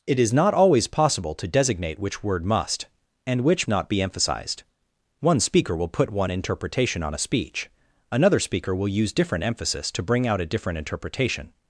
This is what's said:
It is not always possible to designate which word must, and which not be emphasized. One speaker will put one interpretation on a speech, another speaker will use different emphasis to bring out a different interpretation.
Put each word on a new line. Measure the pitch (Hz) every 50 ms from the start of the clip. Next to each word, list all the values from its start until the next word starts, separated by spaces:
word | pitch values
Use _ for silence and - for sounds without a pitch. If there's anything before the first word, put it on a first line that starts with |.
| _
It | - 143 127
is | 120 107 117
not | 139 170 208 -
always | 175 190 190 147 117 -
possible | - - - 156 147 - - 87 78 76
to | - -
designate | 87 - 135 135 131 107 82 90 80 80 -
which | 101 98 - - -
word | 104 95 87 82
must, | 98 110 98 - - - - - _ _ _ _ _ _ _ _
and | 127 127 123 120
which | 151 180 180 -
not | - 107 92 80 _
be | 107 98
emphasized. | 95 92 - - - - 65 53 - - - - _ _ _ _ _ _ _ _ _ _ _ _
One | - 151 160 117
speaker | - - - 180 - - 87
will | 80 87
put | 85 - - 139 -
one | 104 101 95 92
interpretation | 90 92 - - 95 - - 90 - 135 127 - - 95 80
on | 76 76
a |
speech, | - - - - 117 80 - - 85 - - _ _ _ _ _ _ _ _
another | - 123 170 202 165 117
speaker | - - - 92 - 98 95
will | 92 101
use | 104 98 104 110 101
different | - - 175 175 - - -
emphasis | 113 117 - - - - 73 - -
to | - -
bring | 92 98 120 123 127
out | 117 104 92
a | 87
different | 80 - 107 - 95 85
interpretation. | 80 78 - - 85 - - - - 131 117 - - 71 - _ _ _